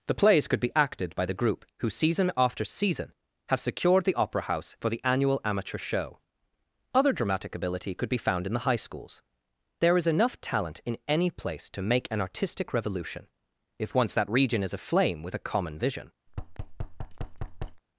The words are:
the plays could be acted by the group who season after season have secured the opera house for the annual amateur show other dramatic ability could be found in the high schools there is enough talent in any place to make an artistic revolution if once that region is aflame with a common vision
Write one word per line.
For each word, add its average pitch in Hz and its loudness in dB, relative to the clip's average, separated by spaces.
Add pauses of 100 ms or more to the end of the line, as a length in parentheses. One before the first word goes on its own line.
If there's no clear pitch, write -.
the 139 0
plays 196 6
could 117 2
be 120 0
acted 117 0
by 92 0
the 92 -4
group 110 0 (140)
who 117 0
season 165 2
after 127 0
season - -2 (380)
have 131 2
secured 180 2
the 190 2
opera 104 0
house 80 -4
for 117 0
the 113 -2
annual 135 2
amateur 101 -2
show 87 -4 (720)
other 269 6
dramatic 101 0
ability 90 -2
could 117 -4
be 123 0
found 92 0
in 101 -2
the 120 -2
high 123 2
schools - -6 (580)
there 175 4
is 165 2
enough 175 2
talent 90 -4
in 117 -2 (100)
any 170 2
place - -6
to - -6
make 117 0
an 107 0
artistic - -4
revolution 101 -4 (520)
if 107 -4
once 120 4
that 104 2
region 117 2
is 95 -2
aflame 104 0
with 92 -6
a 104 -4
common 85 -2
vision 127 -4 (1900)